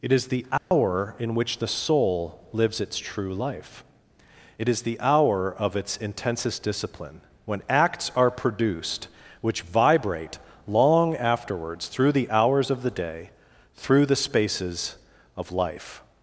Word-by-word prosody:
"It -, -, -4 dB
is 130 Hz, -1 st, +4 dB
the 125 Hz, -1 st, -3 dB
hour 95 Hz, +2 st, +1 dB
in 115 Hz, -1 st, -3 dB
which 115 Hz, 0 st, -1 dB
the 115 Hz, -, -3 dB
soul 90 Hz, -, 0 dB
lives 110 Hz, 0 st, +1 dB
its 110 Hz, +2 st, -4 dB
true 100 Hz, -2 st, -5 dB
life.... 100 Hz, -, -7 dB, 0.7 s
It 115 Hz, +2 st, -2 dB
is 120 Hz, -1 st, +1 dB
the 115 Hz, -1 st, -4 dB
hour 125 Hz, -10 st, +3 dB
of 100 Hz, -2 st, -2 dB
its 100 Hz, -1 st, -3 dB
intensest 115 Hz, +3 st, -3 dB
discipline, 105 Hz, -1 st, -6 dB, 0.2 s
when -, -, -5 dB
acts -, -, +3 dB
are 125 Hz, 0 st, +6 dB
produced 115 Hz, -8 st, -2 dB, 0.3 s
which 115 Hz, -1 st, -2 dB
vibrate 85 Hz, -, +2 dB, 0.3 s
long 160 Hz, +9 st, +5 dB
afterwards 105 Hz, -9 st, -3 dB
through 135 Hz, +3 st, +3 dB
the 135 Hz, -4 st, 0 dB
hours 125 Hz, +5 st, +4 dB
of 130 Hz, -2 st, -2 dB
the 125 Hz, -, 0 dB
day, 85 Hz, -3 st, -8 dB, 0.4 s
through 140 Hz, +2 st, +4 dB
the 140 Hz, -1 st, +3 dB
spaces 90 Hz, -4 st, -1 dB, 0.4 s
of -, -, -8 dB
life. 90 Hz, -2 st, -5 dB
115 Hz, 145 wpm, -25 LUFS, 95-125 Hz, 0.7 s, are